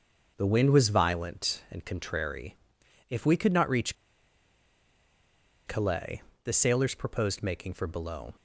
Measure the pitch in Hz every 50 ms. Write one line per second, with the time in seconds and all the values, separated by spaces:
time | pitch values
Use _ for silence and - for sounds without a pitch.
0 | _ _ _ _ _ _ _ - 101 98 107 117 131 139 139 143 123 104 101 101
1 | 85 85 87 85 85 85 - - - - - - - - 80 85 - - 95 87
2 | - - - 80 78 73 71 65 62 76 - _ _ _ _ _ _ _ _ _
3 | _ _ 123 117 - 143 170 175 - 220 180 175 156 117 131 120 110 - - _
4 | _ _ _ _ _ _ _ _ _ _ _ _ _ _ _ _ _ _ _ _
5 | _ _ _ _ _ _ _ _ _ _ _ _ _ - - 107 104 98 87 -
6 | - 50 50 - - - _ _ _ 120 113 - - 123 120 127 135 127 - -
7 | - 123 - - 110 101 - - - 98 90 - - 95 87 - 95 85 82 87
8 | 82 82 82 73 58 58 - _